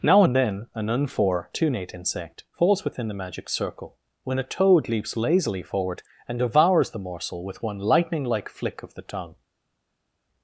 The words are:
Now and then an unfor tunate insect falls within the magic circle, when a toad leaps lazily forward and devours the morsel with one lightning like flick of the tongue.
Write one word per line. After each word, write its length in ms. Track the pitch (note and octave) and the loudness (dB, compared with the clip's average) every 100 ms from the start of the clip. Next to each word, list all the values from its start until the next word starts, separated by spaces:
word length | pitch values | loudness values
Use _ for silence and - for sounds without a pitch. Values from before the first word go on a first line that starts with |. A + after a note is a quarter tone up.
Now 200 | C#3 G3 | 6 6
and 140 | E3 | 6
then 340 | B2+ A#2+ G2 A2 | 4 2 -2 -8
an 140 | A2+ G#2+ | -6 -2
unfor 600 | B2 C#3+ - G2 F2+ - | 0 -2 0 2 0 -4
tunate 400 | - D#3+ A2+ F2+ | -2 -2 -2 -6
insect 500 | F2+ F2+ F#2+ E2+ - _ _ | -8 -6 -6 -10 -16 _ _
falls 260 | F3 G3 | 2 2
within 220 | - - A2+ | -2 -4 -6
the 80 | |
magic 340 | G2+ F#2 - - | -6 -8 -10 -10
circle, 480 | - F#2+ - F2 _ _ _ | -6 -6 -6 -16 _ _ _
when 160 | - C3 | -4 -4
a 80 | B2+ | -4
toad 400 | - F#3+ F3+ A#2+ | 0 6 6 4
leaps 280 | A2+ - A2+ | -4 -2 -4
lazily 460 | A#2 F3+ B2+ F#2+ | 2 2 2 -4
forward 400 | - G2 F#2 F2+ _ _ - | -4 -4 -2 -6 _ _ -10
and 140 | B2 | -2
devours 500 | A#2+ D3 F3 F3+ C3 | 2 4 4 4 0
the 80 | G#2+ | -4
morsel 460 | F#2 F2 - F2+ | -8 -8 -8 -6
with 180 | F#2 - | -8 -6
one 160 | A2 G2+ | -6 -4
lightning 460 | G2+ D3 E3+ D#3+ | 2 2 2 -4
like 240 | C3 A2 - | -2 -2 -4
flick 340 | - A#2 - | -6 -6 -6
of 120 | - | -14
the 80 | - | -14
tongue. 340 | - F#2+ F2 E2+ _ _ _ _ _ _ _ _ _ _ | -10 -8 -8 -14 _ _ _ _ _ _ _ _ _ _